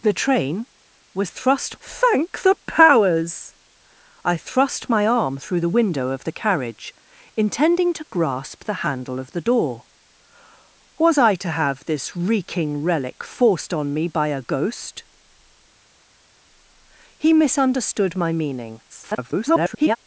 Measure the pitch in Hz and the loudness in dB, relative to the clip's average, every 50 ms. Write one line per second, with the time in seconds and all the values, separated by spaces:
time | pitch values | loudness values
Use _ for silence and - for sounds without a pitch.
0 | - 214 190 - - 277 269 214 135 135 160 208 240 _ _ _ _ _ _ _ | 0 0 0 0 0 0 0 0 0 -2 -4 -6 -8 _ _ _ _ _ _ _
1 | _ _ _ 180 202 - - - - 254 277 - - - - - - - - - | _ _ _ -6 -6 -6 -8 -2 0 0 0 0 -2 -10 -12 -16 -18 -18 -4 0
2 | - 494 339 262 330 - - - - 370 381 _ _ - - - 320 320 285 240 | 2 2 2 2 0 -2 -6 0 2 2 2 _ _ -4 6 6 8 8 8 6
3 | 202 185 165 165 165 170 - - - - _ _ _ _ _ _ _ _ _ _ | 6 4 2 2 0 -2 -8 -14 -18 -20 _ _ _ _ _ _ _ _ _ _
4 | _ _ _ _ _ 175 175 165 - - - 254 277 262 - - - - 240 208 | _ _ _ _ _ -2 -2 -2 -4 -2 0 2 2 2 -2 -10 -4 -2 0 2
5 | 208 214 240 247 170 135 135 135 - - 185 175 160 170 175 240 233 202 160 143 | 2 2 2 2 0 -2 -4 -6 -6 -4 -2 -2 0 0 2 2 2 2 0 -2
6 | 127 131 135 131 - - - - - 214 190 151 127 117 110 - - - _ _ | -2 -2 -4 -4 -6 -8 -8 -2 -2 0 0 0 -2 -6 -8 -12 -16 -18 _ _
7 | _ _ - - - - _ - 214 208 - - 285 339 349 349 359 349 330 - | _ _ -20 -20 -20 -8 _ -2 -2 -2 0 2 2 2 4 2 2 0 -2 -4
8 | 302 _ - 180 165 143 127 131 143 - - _ - - 196 - - 165 135 127 | -8 _ -2 -2 0 0 -2 -4 -6 -10 -16 _ -8 -8 -6 -4 -4 -4 -4 -4
9 | 127 131 127 127 131 - - 175 160 233 254 247 175 135 120 117 - _ _ _ | -6 -6 -6 -8 -8 -8 -8 -4 -2 0 0 2 0 -2 -4 -8 -14 _ _ _
10 | _ _ _ _ _ _ _ - - - - _ _ _ _ _ _ _ _ - | _ _ _ _ _ _ _ -20 -20 -20 -20 _ _ _ _ _ _ _ _ 2
11 | 320 330 311 302 254 220 196 175 - 180 147 165 156 139 139 - - - 156 139 | 2 4 4 6 4 4 2 0 -4 -6 -2 0 0 -2 -2 -4 -4 -4 -4 -4
12 | - - - 175 170 196 226 208 175 - - 180 160 147 147 147 147 175 170 151 | -4 -8 -6 -4 0 0 0 0 -2 -4 -4 -4 -2 -2 -4 -2 -2 -2 -2 -2
13 | 131 127 - _ - - - - 247 233 190 147 - - 180 156 147 143 143 151 | -2 -6 -10 _ -18 -16 -2 2 2 2 2 0 -4 -6 -4 -4 -2 -2 -2 -2
14 | 165 170 - 165 151 151 143 135 120 - - 135 147 214 - - - - - - | -4 -2 -2 -2 -2 0 -2 -4 -4 -4 -2 -2 -2 -4 -6 -8 -16 -16 -16 -18
15 | - _ _ _ _ _ _ _ _ _ _ _ _ _ _ _ _ _ _ _ | -20 _ _ _ _ _ _ _ _ _ _ _ _ _ _ _ _ _ _ _
16 | _ _ _ _ _ _ _ _ _ _ _ _ _ _ _ _ _ _ _ - | _ _ _ _ _ _ _ _ _ _ _ _ _ _ _ _ _ _ _ -20
17 | - - _ _ - 320 320 311 311 277 - 285 269 262 247 254 - - - - | -20 -20 _ _ 2 4 4 6 4 4 2 2 2 2 2 0 -4 -4 -2 0
18 | 196 185 175 185 175 165 165 165 156 143 135 123 117 113 110 110 _ _ - - | 0 0 0 -2 -2 0 0 0 -2 -2 -4 -6 -8 -10 -12 -16 _ _ -20 -20
19 | - - 214 - 123 - - 185 233 - 330 - 170 - - - 294 202 226 _ | -8 -8 -6 -6 -4 -4 -4 -4 0 0 0 2 0 -2 -2 0 0 0 0 _
20 | _ | _